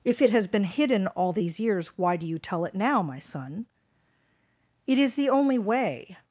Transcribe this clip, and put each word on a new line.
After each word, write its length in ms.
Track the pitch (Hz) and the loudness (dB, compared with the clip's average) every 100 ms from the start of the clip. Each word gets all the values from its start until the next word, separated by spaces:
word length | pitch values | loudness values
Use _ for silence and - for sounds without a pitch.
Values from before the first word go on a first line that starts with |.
"If 160 | 247 240 | 0 4
it 120 | 254 | 4
has 160 | 226 185 | 4 2
been 160 | 214 | 0
hidden 420 | 190 226 294 220 | 0 0 2 2
all 260 | 190 - 185 | 0 0 0
these 280 | 180 170 160 | 0 -4 -2
years, 300 | 226 190 165 | 0 0 -4
why 280 | - 180 175 | -2 0 0
do 80 | |
you 140 | 165 160 | -4 -6
tell 260 | - 170 | -4 -4
it 80 | 170 | -2
now, 300 | 190 233 269 | 0 0 2
my 160 | 165 135 | -2 -8
son?" 480 | - 139 135 170 233 _ _ _ _ _ _ _ _ _ _ _ - | -12 -12 -10 -10 -12 _ _ _ _ _ _ _ _ _ _ _ 0
"It 100 | 262 | 2
is 160 | 277 | 2
the 160 | 285 277 | 2 2
only 300 | 269 277 254 | 2 2 0
way." 580 | 202 247 214 123 - 180 _ | 0 0 -2 -6 -12 -20 _